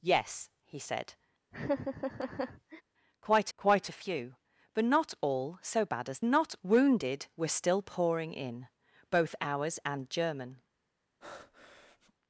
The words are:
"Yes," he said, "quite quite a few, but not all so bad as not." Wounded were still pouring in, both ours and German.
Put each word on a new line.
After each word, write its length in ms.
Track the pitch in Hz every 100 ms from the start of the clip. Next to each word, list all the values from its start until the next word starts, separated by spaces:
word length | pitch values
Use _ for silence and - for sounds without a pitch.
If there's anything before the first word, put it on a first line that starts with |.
"Yes," 460 | 170 156 110 - - _
he 160 | _ 147
said, 340 | - 120 - - _ _ _ - - 269 269 - 269 - 254 - 269 - _ - _ _ _ _
"quite 320 | - 214 202
quite 340 | - 202 202 -
a 100 | -
few, 380 | - 160 120 131 _ _ _
but 100 | -
not 300 | 233 294 320 -
all 360 | 147 131 135 180
so 240 | - - 196
bad 240 | 120 127
as 100 | 135
not." 300 | 233 277 320 -
Wounded 640 | 185 226 277 226 127 139 - -
were 120 | 160
still 340 | - 175 190
pouring 500 | 196 - 170 165 160
in, 360 | - 131 120 127 _ _ _ _
both 240 | 175 160 -
ours 400 | 147 143 151 -
and 240 | 143 143 131
German. 540 | - 165 143 127 131 _ _ _ _ _ _ - - - _ - - - _ _ _